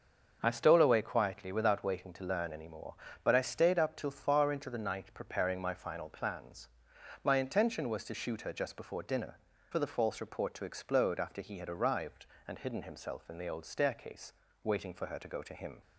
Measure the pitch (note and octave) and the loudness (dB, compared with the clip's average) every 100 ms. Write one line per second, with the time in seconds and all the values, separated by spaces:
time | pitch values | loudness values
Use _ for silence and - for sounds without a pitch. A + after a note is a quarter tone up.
0 | _ _ _ _ A#2 - D#3 E3 D3 A#2 | _ _ _ _ 0 6 8 10 8 6
1 | G#2+ A#2+ G2+ F#2+ F#2 G2+ G#2+ G2+ G2 F#2 | 6 2 2 -2 -4 2 4 4 2 -2
2 | F#2 F2 F#2 F2+ E2+ D#2 D#2+ D#2+ - - | -6 -8 -2 0 -2 -6 -10 -10 -12 -12
3 | - - A#2+ B2 C3 - E3+ F3 D#3 - | -18 -2 4 4 2 2 4 4 0 -2
4 | C#3+ - - D3 D3 C#3+ C#3 A#2+ G#2 F#2+ | -6 -2 2 4 4 0 -4 -4 -2 -4
5 | - - - - F#2 F#2 F#2 F2+ F2 E2 | -8 -14 -4 0 0 0 -2 -4 -6 -6
6 | D#2 - A2 F2 A#1 - - _ _ - | -8 -4 -6 -4 -12 -18 -20 _ _ -20
7 | - - C#3 C3+ C3 G3 A#3 A#3 C3 G#2+ | -18 -4 2 2 2 2 2 0 -2 -2
8 | - A2+ - A2 G2+ - F#2+ - - F2+ | -4 -6 -4 -4 -4 -4 -6 -6 -6 -6
9 | F2 C3 D2+ - _ _ _ E3 C3+ - | -2 -2 -2 -12 _ _ _ -2 -2 0
10 | A2 - G#2+ - G2 - F#2+ - - C3+ | 0 -2 -8 -4 -4 -4 -8 -8 0 4
11 | G#2 F2 F2 - - G2 F2 F2 B2 A2+ | 4 0 -4 -6 -8 -8 -6 0 0 0
12 | D#2 - - - - G2 C3 A2+ E2 D2 | -4 -10 -20 -16 -12 -8 -6 -6 -8 -10
13 | - C2 - E2 F2 E2 - - C#3+ - | -8 -8 -8 -8 -6 -6 -8 -2 -2 -2
14 | - - - _ _ _ G#2+ G#2 F#2+ F2 | -12 -12 -16 _ _ _ -2 0 -2 -6
15 | D#2+ D2+ - D2+ - D#2+ E2+ A#1+ - | -6 -6 -6 -8 -8 -10 -10 -10 -18